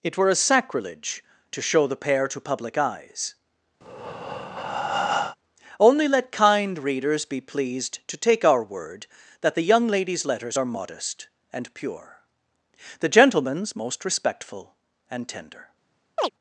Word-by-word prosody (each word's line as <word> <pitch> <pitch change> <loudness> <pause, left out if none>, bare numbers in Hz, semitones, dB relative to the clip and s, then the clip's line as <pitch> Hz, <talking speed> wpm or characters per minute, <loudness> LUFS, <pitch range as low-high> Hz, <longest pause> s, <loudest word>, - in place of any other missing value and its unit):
It 165 0 -5
were 190 0 +4
a 190 - +4
sacrilege 265 +5 +1 0.3
to - - -7
show 160 -3 +3
the 135 - -4
pair 135 0 0
to 135 - -9
public - - -6
eyes: 435 0 -3 2.5
only 280 +8 +7
let 255 -2 +1
kind 205 -4 +4
readers 140 +2 -2
be 135 -3 -7
pleased 130 -3 -5
to - - -8
take 230 -4 +2
our 130 -7 +6
word 105 - -13 0.3
that - - +1
the 165 - 0
young 230 +5 +4
lady's 190 -4 -1
letters 120 +2 -4
are 135 -1 +1
modest 430 - -8 0.2
and - - -9
pure, - - -11 0.8
the - - 0
gentleman's 210 - +5
most 125 - -7
respectful 190 - -4 0.4
and 125 -1 -8
tender. - - -14
170 Hz, 130 wpm, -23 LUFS, 135-230 Hz, 2.5 s, only